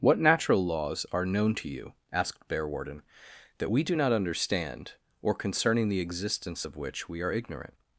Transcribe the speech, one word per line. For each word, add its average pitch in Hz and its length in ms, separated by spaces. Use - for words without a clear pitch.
"What 135 160
natural 156 480
laws 78 460
are 90 160
known 107 260
to 78 160
you," 64 240
asked - 360
Bearwarden, 73 560
"that 82 100
we 127 160
do 165 140
not 135 180
understand, 85 800
or 104 100
concerning 113 560
the 95 120
existence 87 680
of 76 100
which 69 320
we 85 140
are 87 100
ignorant?" 98 440